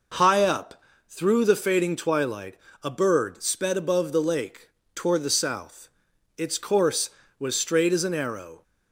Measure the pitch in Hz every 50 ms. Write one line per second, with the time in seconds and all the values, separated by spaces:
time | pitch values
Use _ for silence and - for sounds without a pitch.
0 | _ _ - - 180 185 196 202 202 190 151 104 - - - _ _ _ _ _
1 | _ _ - - 170 196 220 233 233 202 196 - - 190 185 185 175 175 170 -
2 | - 165 160 151 143 127 110 104 95 95 - _ _ - - _ - 143 131 -
3 | 190 196 180 143 113 98 95 - - - - - 185 185 185 190 165 165 180 180
4 | 175 151 143 165 151 160 170 147 113 - - - - _ _ _ _ _ _ -
5 | - 180 175 165 143 143 - - - 139 120 98 87 - - - - _ _ _
6 | _ _ _ _ _ _ _ - 165 156 - - - - 202 202 180 156 - -
7 | - - _ _ _ _ _ _ 139 131 120 - - - 165 165 170 175 180 170
8 | 170 185 175 156 139 123 113 98 90 82 82 82 _ _ _ _ _ _